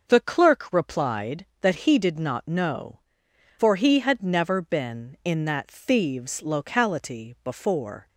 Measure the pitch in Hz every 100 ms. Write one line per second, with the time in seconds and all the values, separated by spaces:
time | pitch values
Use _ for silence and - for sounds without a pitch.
0 | _ 240 - - 349 277 - 175 - -
1 | 139 110 104 160 - _ 190 180 - 285
2 | 180 156 156 120 - 175 175 127 - -
3 | _ _ _ _ _ _ 226 185 269 277
4 | 247 277 185 175 170 190 175 160 123 117
5 | 117 147 175 160 156 147 - - - 247
6 | 160 127 123 - 156 151 - 240 226 156
7 | - 117 113 120 127 - 214 170 104 101
8 | _